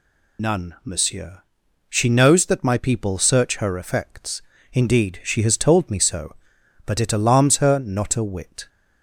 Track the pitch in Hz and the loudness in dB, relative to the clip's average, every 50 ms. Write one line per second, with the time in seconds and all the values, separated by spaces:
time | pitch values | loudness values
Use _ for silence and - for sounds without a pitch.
0 | _ _ _ _ _ _ _ - 110 110 107 95 87 85 82 _ _ - 90 82 | _ _ _ _ _ _ _ -6 -4 -2 -2 -4 -4 -8 -14 _ _ -8 -4 -4
1 | - - - 92 85 85 92 - _ _ _ _ _ _ _ _ _ _ - - | -4 -4 -4 -8 -12 -14 -16 -20 _ _ _ _ _ _ _ _ _ _ -6 -2
2 | - 120 120 123 127 139 165 180 - - 196 - - 127 123 120 - 127 120 110 | 0 2 4 6 6 6 6 4 4 0 -2 -2 0 -2 -2 0 0 -2 -2 -2
3 | - 101 95 - - - 135 127 123 - - - 113 101 90 90 90 - - 113 | -2 -6 -4 -2 0 2 2 2 0 0 -4 -4 -4 -4 -4 -6 -6 -4 -6 -6
4 | - _ _ - - - - - - _ _ _ _ _ - 123 127 107 123 123 | -6 _ _ -16 -12 -12 -12 -12 -12 _ _ _ _ _ -2 -2 0 2 2 2
5 | 104 92 87 - - - - 113 104 113 110 - - 147 165 185 156 - 107 90 | 2 0 -6 -10 -8 -6 -2 -2 0 0 0 0 4 4 4 4 4 0 -4 -2
6 | - - - 82 76 - - - _ _ _ _ _ _ _ _ - - 107 - | -2 -2 -2 -6 -10 -12 -16 -20 _ _ _ _ _ _ _ _ -6 -6 -2 -2
7 | 113 - 117 104 104 117 123 135 139 143 139 - 143 139 139 135 131 104 95 101 | -2 -2 0 0 2 4 4 4 4 4 2 2 2 2 2 0 -2 -4 -4 -4
8 | 104 - - 117 110 101 92 87 - _ _ - - _ _ _ _ _ _ _ | -4 -4 -4 -4 -4 -6 -6 -10 -12 _ _ -20 -20 _ _ _ _ _ _ _